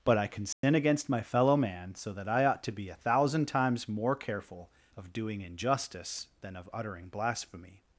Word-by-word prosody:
But 120 -3 +6
I 105 0 +1
can 105 -1 -8
sin 135 +8 +2
against 150 -2 +3
my 120 -4 +1
fellow 125 +5 +5
man, 95 -9 -1
so 105 - -8
that 100 +1 -8
I 125 +4 +4
ought - - +3
to 125 - -4
be 100 -2 -9
a 85 - -13
thousand 140 - +3
times 130 -4 +1
more 110 +5 0
careful 100 -8 -8 0.2
of 90 -2 -16
doing 110 -3 -5
injustice 110 +9 -3
than 95 -2 -12
of 90 +3 -14
uttering 100 -6 -8
blasphemy. 95 -4 -5
110 Hz, 195 wpm, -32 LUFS, 95-130 Hz, 0.2 s, But